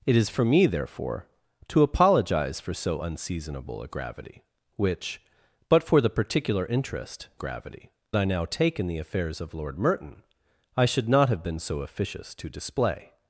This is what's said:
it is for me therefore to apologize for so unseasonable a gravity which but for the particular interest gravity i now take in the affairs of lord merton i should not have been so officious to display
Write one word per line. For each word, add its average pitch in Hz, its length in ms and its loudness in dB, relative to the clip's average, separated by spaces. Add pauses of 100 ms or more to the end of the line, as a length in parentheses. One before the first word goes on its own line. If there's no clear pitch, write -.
it 120 120 4
is 113 120 4
for - 140 0
me 147 220 6
therefore 67 600 -4 (400)
to 151 160 4
apologize 101 760 4
for - 140 -8
so 85 260 -4
unseasonable 73 840 -8
a - 40 -12
gravity - 580 -12 (300)
which - 460 -2 (460)
but 160 160 6
for 151 180 6
the 113 80 2
particular 107 560 0
interest - 680 -6
gravity - 580 -10 (220)
i 101 100 4
now 90 200 0
take 160 340 0
in 95 80 -2
the 85 120 -4
affairs 82 420 -4
of 82 140 -8
lord 73 240 -6
merton - 440 -2 (540)
i 127 80 4
should 120 240 -2
not 135 200 6
have 87 140 -2
been 82 160 -4
so 76 220 -6
officious - 540 -6
to - 140 -10
display - 640 -4 (160)